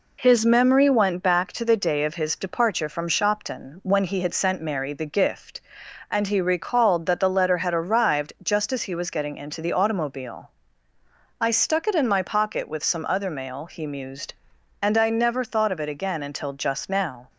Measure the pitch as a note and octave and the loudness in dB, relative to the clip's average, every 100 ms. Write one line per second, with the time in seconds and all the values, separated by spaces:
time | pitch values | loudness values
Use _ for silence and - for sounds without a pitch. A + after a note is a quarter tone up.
0 | _ - B3+ A#3+ A3+ A#3 B3+ C4 C#4+ B3+ | _ 2 4 6 6 6 6 6 6 4
1 | F#3+ F3+ F#3 F3 F#3 - A3+ A3 F3+ D3 | 2 2 2 2 0 -4 2 2 2 0
2 | D3+ D#3+ D#3 - F#3 - A#3 - D3+ - | 0 -2 -4 -2 -6 0 0 0 -4 -4
3 | E3+ - G#3 G#3 - C3 C3 E3 F#3 G3+ | -4 0 0 0 -6 -10 -10 -10 0 2
4 | F#3 F#3+ F3 - F#3+ F#3+ D#3 C#3 C3+ D3 | 2 0 -2 0 -2 -2 -4 -4 -4 -6
5 | D#3 G3+ E3 F#2 - - _ - - - | -2 2 0 0 -16 -20 _ -20 -20 -20
6 | - G#3 G3 G3+ F3+ F3+ - B3 A3+ E3+ | -4 -2 0 0 2 0 0 2 4 4
7 | E3 F3 F#3+ F#3+ F#3 F3+ F3+ E3+ F3 A3+ | 0 2 2 2 2 2 0 -2 0 2
8 | G#3+ D3 D3 - - G#3 - B3+ - E3+ | 2 2 -2 -8 -2 -2 0 -4 -4 -4
9 | F3 D#3+ D3 D3 D3 D#3 E3 E3 G#3 G3+ | -4 -4 -4 -6 -10 -6 -2 0 0 0
10 | D3+ C3+ B2+ E2+ - _ _ _ _ _ | -4 -6 -10 -12 -16 _ _ _ _ _
11 | _ _ _ _ A#3 A3 - D#4+ G#4+ F#4 | _ _ _ _ -2 0 0 0 2 2
12 | B3 G3 F#3 G#3 G#3+ D#3 - D3+ - E3 | 2 0 0 0 0 -4 -4 -4 -4 -4
13 | - F#3+ G3 C#3+ C3 C3 E3 - D3+ C#3 | -2 -2 -2 -6 -6 -8 -10 -8 -6 -6
14 | C3 C3+ - - _ _ _ _ G#3 G#3+ | -8 -10 -12 -14 _ _ _ _ 0 2
15 | A3+ A3+ A#3+ A#3+ A#3+ A3 G#3+ D#3+ D3+ D3 | 2 2 0 0 -2 0 0 0 -4 -4
16 | F#3+ E3 C#3+ D3 C#3+ C#3 C#3+ C3+ - F#3+ | -4 -4 -6 -6 -8 -4 -4 -4 -4 -2
17 | E3+ B2 B2+ | -2 -8 -18